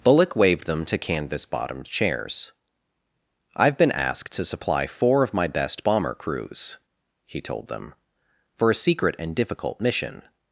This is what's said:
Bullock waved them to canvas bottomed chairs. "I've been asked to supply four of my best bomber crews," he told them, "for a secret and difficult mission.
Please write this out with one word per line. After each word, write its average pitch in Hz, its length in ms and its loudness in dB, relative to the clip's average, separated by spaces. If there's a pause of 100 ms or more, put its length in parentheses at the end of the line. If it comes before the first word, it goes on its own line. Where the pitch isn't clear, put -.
Bullock 156 320 6
waved 92 300 4
them 80 200 -2
to 104 120 -2
canvas 73 480 -4
bottomed 65 400 -8
chairs. - 720 -4 (1040)
"I've 135 200 4
been 156 140 6
asked 65 440 -4
to 90 100 -2
supply 69 420 -2
four 131 360 2
of 113 100 -2
my 90 140 2
best 71 360 -2
bomber 98 320 0
crews," - 640 -6 (480)
he - 140 -8
told 57 260 -8
them, 53 280 -12 (600)
"for 113 160 2
a 107 60 4
secret 127 420 2
and 80 160 -6
difficult - 460 -4
mission. - 420 -2 (300)